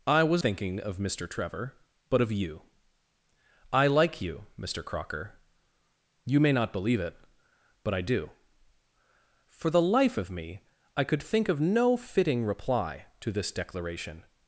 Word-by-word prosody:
"I 155 +3 +7
was 170 +2 +4
thinking 100 - -1
of 100 -3 -7
Mister 95 -3 -3
Trevor, 120 +10 -6 0.3
but 130 -1 +4
of 115 -2 +1
you. 95 -7 -4 1.1
I 135 +2 +6
like 160 +2 +4
you, 105 - -7
Mister - - -6
Crocker. - - -7 0.9
You 140 +4 +4
may 150 -1 +7
not 120 -5 +2
believe 110 +5 +1
it, - - -5 0.7
but - - -1
I - - -1
do." - - -1 1.2
For 165 - -3
the 175 0 +7
life 250 +8 +4
of - - -3
me 90 +1 -10 0.3
I 140 - +3
could 150 0 -1
think 220 -1 +1
of 170 -6 +1
no 235 +10 +4
fitting 185 - +1
reply 100 -2 -2
to - - -4
this - - -2
declaration. 85 -2 -7
130 Hz, 155 wpm, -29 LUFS, 100-165 Hz, 1.2 s, I